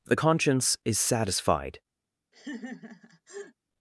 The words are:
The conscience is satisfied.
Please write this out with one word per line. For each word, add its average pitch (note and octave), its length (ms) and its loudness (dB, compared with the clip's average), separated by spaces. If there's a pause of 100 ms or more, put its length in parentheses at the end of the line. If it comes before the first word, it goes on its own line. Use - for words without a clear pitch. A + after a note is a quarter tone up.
The A#2 120 2
conscience C#3+ 720 2
is A2 140 0
satisfied. F#2 800 0 (2000)